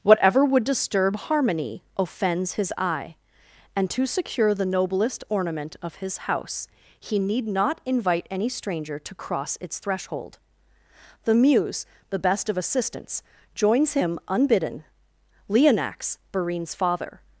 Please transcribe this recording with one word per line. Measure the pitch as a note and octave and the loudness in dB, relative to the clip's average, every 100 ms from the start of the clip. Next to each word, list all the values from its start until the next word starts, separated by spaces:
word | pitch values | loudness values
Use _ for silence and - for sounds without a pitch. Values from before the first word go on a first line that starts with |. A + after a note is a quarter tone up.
Whatever | - G#3+ F#3+ A3 | 8 8 8 6
would | C#4 C4 | 4 4
disturb | A3 C4+ - G3 F#3+ | 2 -2 0 2 2
harmony | G3 - D#4 B3+ D#3+ B2+ A2 _ | 0 -2 0 2 0 -4 -8 _
offends | - F3+ - F#3 E3+ F#3 | -4 -4 -2 -2 0 -2
his | - F#3+ | -4 -4
eye, | - F#3 D3+ E3 - _ _ _ - _ | -4 -4 -4 -8 -16 _ _ _ -20 _
and | G3 F#3+ | -4 -2
to | - C4 | -2 -2
secure | - - - G#3+ | -2 -4 0 0
the | G3+ | 2
noblest | F#3 F#3 F#3 F#3+ A#3 - - | 0 0 0 0 -2 -4 -4
ornament | G#3 F3 D#3+ D3+ - | -2 -2 -4 -8 -8
of | E3+ | -12
his | - F#3+ - | -8 -10 -8
house | - E3 - - - _ _ _ | -4 -4 -4 -12 -12 _ _ _
he | - G#3 | -4 -2
need | G3 A3+ A3 | 0 -2 -2
not | F#3+ A3 D#4+ | 0 0 -2
invite | - B3+ F#3 F3 - | -2 -2 0 -2 -2
any | F#3+ A#3 | -4 -4
stranger | - - E3 D3+ D3 | -4 -6 -6 -6 -8
to | - | -10
cross | F#3 - D#3 D3+ - | -14 -6 -6 -6 -8
its | E3+ - | -10 -8
threshold. | G#3 F#3+ - C#3+ F#2 - _ _ _ _ _ - - _ | -6 -6 -6 -8 -10 -16 _ _ _ _ _ -20 -20 _
The | - | 2
Muse, | A3+ C4+ B3+ D3 - - _ _ | 4 6 4 2 -6 -12 _ _
the | F#3+ | -2
best | F3+ G3+ - | 0 0 -2
of | F#3 | -4
assistants, | - C4+ - - - - _ _ _ | -2 -2 -2 -8 -10 -12 _ _ _
joins | - G#3 A#3+ D4+ | 0 2 4 2
him | C#4+ F3 E3+ - | 0 0 -4 -2
unbidden. | G3 C4+ G#3 E3 - - _ _ _ _ _ - | 0 4 4 2 -6 -16 _ _ _ _ _ 0
Leonax, | G#3+ D4 G#3 B2 - - - _ | 6 6 4 0 -6 -10 -10 _
Barine's | F#3+ F3 F3 E3+ | -4 -2 -4 -6
father | - F3+ F3 - - _ _ | -2 0 0 -4 -12 _ _